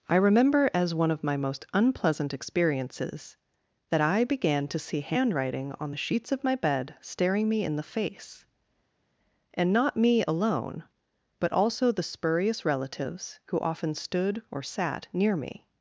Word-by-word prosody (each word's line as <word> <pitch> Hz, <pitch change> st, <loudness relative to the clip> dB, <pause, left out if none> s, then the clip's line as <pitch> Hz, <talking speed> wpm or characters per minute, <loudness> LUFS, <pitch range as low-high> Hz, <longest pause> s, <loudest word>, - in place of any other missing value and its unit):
I 170 Hz, -, +2 dB
remember 250 Hz, +9 st, +6 dB
as 180 Hz, -1 st, +1 dB
one 165 Hz, 0 st, +2 dB
of 155 Hz, -1 st, -3 dB
my 145 Hz, -1 st, 0 dB
most 135 Hz, -1 st, -4 dB
unpleasant 165 Hz, -, +2 dB
experiences 140 Hz, 0 st, -2 dB, 0.5 s
that 160 Hz, -2 st, +2 dB
I 185 Hz, +10 st, +4 dB
began 170 Hz, -, 0 dB
to 165 Hz, -, -3 dB
see 150 Hz, -1 st, -4 dB
handwriting 140 Hz, -, -1 dB
on 150 Hz, -1 st, -5 dB
the 145 Hz, -, -8 dB
sheets 235 Hz, -, -2 dB
of 275 Hz, +1 st, -1 dB
my 260 Hz, 0 st, +2 dB
bed 145 Hz, -, -1 dB
staring 195 Hz, +4 st, 0 dB
me 220 Hz, -1 st, +1 dB
in 155 Hz, -3 st, -2 dB
the 150 Hz, -, -4 dB
face, 215 Hz, +6 st, -6 dB, 1.1 s
and 180 Hz, +1 st, +2 dB
not 245 Hz, +5 st, +3 dB
me 230 Hz, 0 st, +5 dB
alone, 175 Hz, +8 st, -1 dB, 0.5 s
but 175 Hz, -1 st, -1 dB
also 230 Hz, +5 st, +3 dB
the 190 Hz, -6 st, -2 dB
spurious 170 Hz, +8 st, -1 dB
relatives 140 Hz, +3 st, -4 dB
who 170 Hz, -, -1 dB
often 165 Hz, -1 st, -3 dB
stood 195 Hz, +7 st, -2 dB
or 140 Hz, -, -7 dB
sat 175 Hz, +5 st, -4 dB
near 200 Hz, +2 st, +2 dB
me. 145 Hz, -, -9 dB
175 Hz, 160 wpm, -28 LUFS, 150-220 Hz, 1.1 s, remember